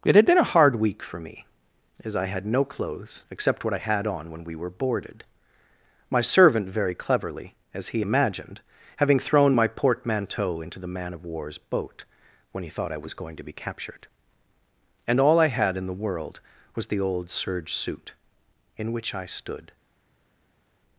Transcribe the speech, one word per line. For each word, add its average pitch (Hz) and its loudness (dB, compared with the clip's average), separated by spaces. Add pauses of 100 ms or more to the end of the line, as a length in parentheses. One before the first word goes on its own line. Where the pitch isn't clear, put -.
It 165 4
had 220 8
been 359 6
a - 0
hard 143 6
week 107 0
for - -12
me, 80 -14 (580)
as 107 -8
I 95 0
had 95 -4
no 120 2
clothes 95 -8
except - -2
what 110 0
I 98 -2
had 104 -2
on 82 -6
when 82 -10
we 82 -8
were 87 -6
boarded, 113 -4 (840)
my 123 4
servant 120 6
very 95 -2
cleverly, 92 -4 (180)
as 98 -6
he 113 -2
imagined, 107 -2 (360)
having 139 4
thrown 139 4
my 113 4
portmanteau 104 -2
into - -10
the 90 -8
man 90 -6
of 85 -14
war's 80 -8
boat - -6 (460)
when 95 -6
he 82 -8
thought 85 -4
I 78 -6
was 80 -10
going 82 -10
to 76 -12
be 76 -12
captured, - -10 (1000)
and 123 2
all 151 6
I 160 6
had 110 0
in 92 -4
the 92 -4
world 92 -6 (340)
was 113 -4
the 104 0
old 90 -2
serge 90 -4
suit - -6 (600)
in 110 -6
which 117 -6
I 92 -6
stood. - -8 (1300)